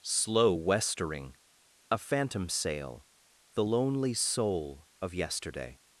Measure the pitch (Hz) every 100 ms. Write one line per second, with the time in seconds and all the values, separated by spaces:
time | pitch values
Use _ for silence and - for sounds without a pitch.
0 | - - - 113 117 87 85 95 - -
1 | 82 73 67 - - _ _ _ _ 110
2 | - 143 139 104 87 - 85 73 69 60
3 | - _ _ _ _ - 107 117 135 135
4 | 131 117 - - 107 90 73 69 - _
5 | 92 87 80 - 82 69 62 60 _ _